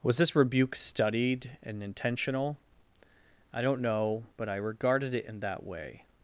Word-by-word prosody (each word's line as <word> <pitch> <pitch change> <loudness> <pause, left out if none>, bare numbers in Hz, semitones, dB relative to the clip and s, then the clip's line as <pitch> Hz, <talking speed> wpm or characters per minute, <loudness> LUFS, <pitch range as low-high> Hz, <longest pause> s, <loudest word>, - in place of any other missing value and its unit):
"Was 125 -3 +4
this 170 -2 +5
rebuke 130 -2 +5
studied 125 +4 +1
and 105 -2 -9
intentional? 130 +7 -2 1.0
I 120 - -3
don't 135 0 +1
know, 110 -1 0
but 110 -2 -6
I 100 - -2
regarded 125 +6 0
it 120 - -2
in 110 -2 -12
that - - -5
way. - - -11
120 Hz, 155 wpm, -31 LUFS, 110-130 Hz, 1.0 s, this